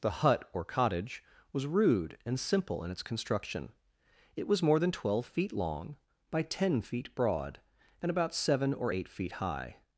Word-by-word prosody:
The - - +1
hut - - +5
or - - -3
cottage 115 -3 0 0.3
was 140 -1 -1
rude 145 - +4
and 125 +2 -1
simple 190 - 0
in 85 - -5
its 90 - -6
construction. 115 -1 -3 0.6
It - - -5
was 205 -3 +3
more 155 0 +7
than 175 +2 +3
twelve 105 -6 0
feet 180 - -2
long 85 - -4 0.3
by 160 - +1
ten 160 -4 +1
feet 120 +4 -6
broad, - - 0 0.4
and 175 - -1
about 170 -2 +1
seven 140 -4 +3
or 125 - -1
eight 90 -1 -2
feet - - -6
high. - - -5
135 Hz, 175 wpm, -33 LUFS, 110-170 Hz, 0.6 s, more